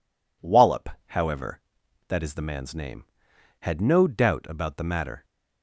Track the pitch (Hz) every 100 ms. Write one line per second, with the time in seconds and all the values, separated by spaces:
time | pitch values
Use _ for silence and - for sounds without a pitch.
0 | _ _ _ _ 82 110 113 67 - -
1 | _ - 82 71 55 - _ _ _ _
2 | _ 90 78 71 76 71 65 80 71 55
3 | - _ _ _ _ _ - 80 110 175
4 | 185 110 117 71 - 80 80 71 82 85
5 | 71 55 _ _ _ _